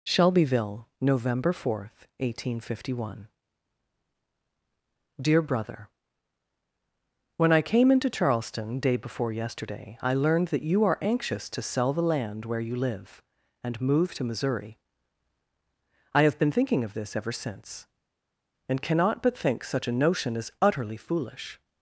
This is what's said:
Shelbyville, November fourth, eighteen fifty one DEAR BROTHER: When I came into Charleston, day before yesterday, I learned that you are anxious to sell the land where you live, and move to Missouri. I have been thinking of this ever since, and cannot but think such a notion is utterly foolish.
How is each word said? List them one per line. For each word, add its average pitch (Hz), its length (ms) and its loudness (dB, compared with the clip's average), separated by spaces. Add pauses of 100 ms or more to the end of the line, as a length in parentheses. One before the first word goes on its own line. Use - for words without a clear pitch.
Shelbyville, 127 840 2 (120)
November 127 540 2
fourth, 110 540 -6 (120)
eighteen 120 400 -4
fifty 120 420 -6
one 104 260 -8 (1900)
DEAR 156 220 4
BROTHER: 113 460 -4 (1500)
When 165 160 4
I 160 80 6
came 247 300 4
into 262 180 4
Charleston, 117 680 -2
day 127 180 2
before 117 340 -4
yesterday, 107 680 -8
I 127 140 0
learned 160 320 2
that - 160 -2
you 175 200 2
are 185 200 2
anxious 214 480 -2
to - 100 -6
sell 127 320 0
the 165 80 -2
land 117 440 -2
where 117 140 -4
you 113 160 -4
live, 117 460 -4 (420)
and 120 160 -6
move 143 360 2
to - 80 -4
Missouri. 117 560 -4 (1400)
I 143 80 10
have 151 160 4
been 147 120 4
thinking 147 360 0
of 104 100 -8
this 107 220 -6
ever 113 160 -4
since, - 560 -12 (800)
and 131 120 -2
cannot 170 400 0
but - 140 0
think 127 280 -2
such - 220 -4
a 123 60 -2
notion 135 420 0
is 113 160 -6 (120)
utterly 120 340 0
foolish. - 640 -8 (220)